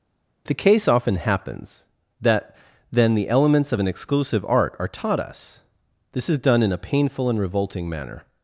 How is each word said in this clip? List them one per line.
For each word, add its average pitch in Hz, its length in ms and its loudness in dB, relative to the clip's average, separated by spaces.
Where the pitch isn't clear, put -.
The - 80 -2
case 208 320 4
often 120 300 2
happens, - 720 -6
that, 110 340 0
then 117 240 4
the 104 140 0
elements 143 440 2
of 104 80 -2
an 98 80 0
exclusive 127 580 -2
art 113 340 0
are 92 100 -4
taught 202 300 -4
us, - 440 -12
this 127 160 -4
is 151 100 0
done 120 240 4
in 101 80 2
a 90 80 -4
painful 135 500 -2
and 110 120 -2
revolting 95 480 -4
manner. 67 360 -10